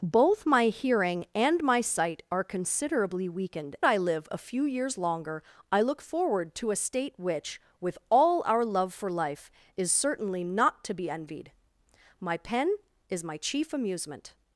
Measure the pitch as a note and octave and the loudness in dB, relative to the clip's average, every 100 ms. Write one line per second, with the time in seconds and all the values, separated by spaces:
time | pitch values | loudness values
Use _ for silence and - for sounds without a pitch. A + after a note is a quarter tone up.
0 | F3 A3 D4+ G#4+ D#4 B3+ A#3 G#3 B3+ A#3 | 4 6 6 4 4 4 4 0 0 2
1 | F3+ F3 - G#3 C4 E4+ C#4+ A#3+ A#3 - | 2 -2 -4 0 2 2 2 2 2 0
2 | E3+ D#3+ _ F3+ F#3+ G3 F3 - D4 D4+ | -2 -4 _ -4 -2 -4 -2 -2 0 0
3 | G3 F#3 F#3 E3+ F#3 E3 C#3+ - D4+ G#3 | 0 -2 -4 -4 -6 -6 -10 0 2 4
4 | F3 D#3+ D#3 F3+ - B3 D4 B3+ C4 A3 | 2 -2 -4 -10 -6 -2 -2 -2 -4 -2
5 | F3 E3 D#3 D#3 - - _ G3+ A#3 C#4+ | -2 -2 -6 -10 -12 -20 _ 2 2 0
6 | - D#4+ F4+ G3+ E3 - A3+ G3 - B3+ | -4 -2 0 0 -2 -6 -4 -2 -2 -4
7 | C4+ - F3+ D3+ - - _ _ F3+ - | -6 -6 -4 -4 -6 -14 _ _ -6 -6
8 | _ A#3+ E4 F4 - A3+ A#3 F#3+ F#3 - | _ 6 6 4 2 0 2 0 0 -4
9 | G3+ E3+ D3+ D3 - _ _ - F3 - | -4 -2 -4 -4 -14 _ _ -4 0 2
10 | C#4+ D4 G#3 F3+ F3 F#3+ C4+ - - F#3+ | 0 -2 -4 -4 -2 2 2 0 -10 -6
11 | E3+ D#3+ D#3 D#3 - _ _ _ _ _ | -6 -8 -10 -14 -14 _ _ _ _ _
12 | _ _ F3+ E3+ - A#3+ D#4+ G#4 _ _ | _ _ -6 -4 -2 0 0 -2 _ _
13 | _ F#3 E3 D#3 - C#4 D#4 D4 G#3+ F3 | _ -6 -6 -6 -4 -4 -4 -4 -4 -4
14 | D3+ C#3 - _ _ | -8 -12 -16 _ _